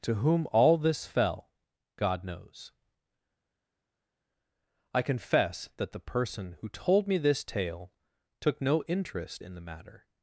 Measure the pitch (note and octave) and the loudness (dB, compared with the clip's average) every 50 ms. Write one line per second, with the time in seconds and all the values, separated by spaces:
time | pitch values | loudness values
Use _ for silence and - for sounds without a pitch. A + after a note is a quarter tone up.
0 | - - A2+ G#2 A#2 D3+ E3+ E3+ D#3+ - - A2+ B2 D3+ E3 D#3+ D3+ D#3+ D#3 - | 0 0 0 2 4 2 2 2 0 2 4 6 6 6 6 6 4 0 0 0
1 | - - - B2+ A2 F#2 E2 - - _ _ _ _ _ _ _ _ _ _ - | -8 -4 0 2 2 2 0 -6 -12 _ _ _ _ _ _ _ _ _ _ -4
2 | G#2 F#2+ F#2 F2+ F2+ F#2 F2 - - - _ - - - _ _ _ _ _ _ | -2 -2 -2 -2 -4 -8 -8 -10 -12 -20 _ -20 -20 -20 _ _ _ _ _ _
3 | _ _ _ _ _ _ _ _ _ _ _ _ _ _ _ _ _ _ _ _ | _ _ _ _ _ _ _ _ _ _ _ _ _ _ _ _ _ _ _ _
4 | _ _ _ _ _ _ _ _ _ _ _ _ _ _ _ _ _ _ - B2 | _ _ _ _ _ _ _ _ _ _ _ _ _ _ _ _ _ _ -2 0
5 | - - C3 A#2+ - - - C#3+ G2+ E2+ F2 - - - _ - B2 - - F#2 | 2 2 -2 -2 0 2 4 4 4 2 -2 -8 -14 -16 _ -6 -6 -6 -6 -12
6 | _ - - B2 B2 - - - F#2+ F2+ F2 - - G#2+ - - - - F#3 G3+ | _ -4 -2 -2 -2 -2 -4 -10 -10 -10 -10 -10 -10 -10 -10 -4 2 4 4 4
7 | G3 G3 G3 F3 C#3+ D3 C#3+ - - - - G#2+ F#2 E2+ E2+ E2+ F#2 - _ _ | 4 2 -2 2 4 2 2 2 -4 -4 -2 -2 -2 -2 -4 -8 -12 -16 _ _
8 | _ _ _ _ _ _ _ _ - D#3 C#3 _ C3+ C3+ D3 D#3+ - - E3+ G3 | _ _ _ _ _ _ _ _ 0 0 0 _ 0 0 0 0 0 -2 -2 -2
9 | F#3+ - - F2+ E2 - - - - F#2 F#2 F2 E2+ E2 D#2+ D#2+ D#2+ - G#2+ - | -2 -4 -6 -8 -8 -8 -10 -12 -12 -12 -12 -12 -10 -12 -12 -12 -14 -18 -20 -20
10 | _ _ _ _ | _ _ _ _